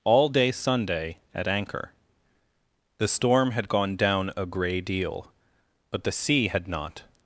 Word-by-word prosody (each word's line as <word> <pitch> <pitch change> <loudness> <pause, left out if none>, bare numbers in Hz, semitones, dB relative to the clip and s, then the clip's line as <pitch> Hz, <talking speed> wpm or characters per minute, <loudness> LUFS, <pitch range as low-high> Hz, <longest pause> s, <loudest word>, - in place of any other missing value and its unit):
All 150 +2 +6
day 130 -2 +4
Sunday 95 -12 -1
at - - -5
anchor. 100 +1 -3 1.1
The 110 - +1
storm 130 +4 +4
had 115 -4 -3
gone 100 -2 +1
down 95 -1 +2
a 95 -2 -4
grey 90 0 -2
deal, 95 0 -4 0.6
but - - -5
the - - +1
sea 140 -7 +3
had 95 -1 -3
not. 80 -2 -7
100 Hz, 150 wpm, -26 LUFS, 90-125 Hz, 1.1 s, All